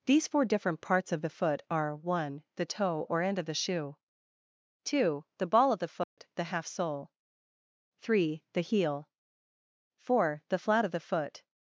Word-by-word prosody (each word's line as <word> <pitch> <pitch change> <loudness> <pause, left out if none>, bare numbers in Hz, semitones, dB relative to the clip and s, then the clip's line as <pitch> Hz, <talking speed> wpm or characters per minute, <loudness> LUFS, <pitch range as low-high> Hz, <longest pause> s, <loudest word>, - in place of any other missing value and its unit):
These 295 +4 +6
four 290 -3 +3
different 195 -7 0
parts 185 0 +2
of 170 -3 -1
the 165 - -2
foot 155 -2 0
are: 155 -3 0
one, 155 -3 -3
the 175 - -2
toe, 175 -4 -1
or 165 0 +1
end 195 +2 0
of 180 - -2
the 160 - -4
shoe. 150 -3 -1 0.9
Two, 165 - +1
the 190 - -1
ball 230 +9 +7
of 225 - +2
the 175 -2 -3
foot 175 +2 -7
(the 175 - -3
half 170 -2 -3
sole). 150 -7 -4 0.9
Three, 165 -9 +1
the 180 - +2
heel. 160 -6 0 0.9
Four, 165 - +2
the 185 - 0
flat 215 +4 +3
of 200 - -1
the 175 - -2
foot. 160 -3 -4
175 Hz, 175 wpm, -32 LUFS, 155-195 Hz, 0.9 s, ball